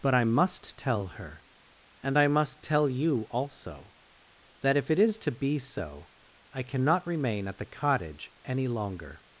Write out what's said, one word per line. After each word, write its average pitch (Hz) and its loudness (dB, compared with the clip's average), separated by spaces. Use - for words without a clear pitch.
But 135 2
I 123 4
must 123 2
tell 107 -2
her, 80 -12
and 135 0
I 147 6
must 147 2
tell 151 2
you 131 0
also, 117 -6
that 139 4
if 135 0
it 160 4
is 214 4
to - 0
be 139 0
so, 76 -6
I 135 -4
cannot 139 2
remain 123 0
at 98 -8
the - -6
cottage 113 -2
any 131 -2
longer." 95 -4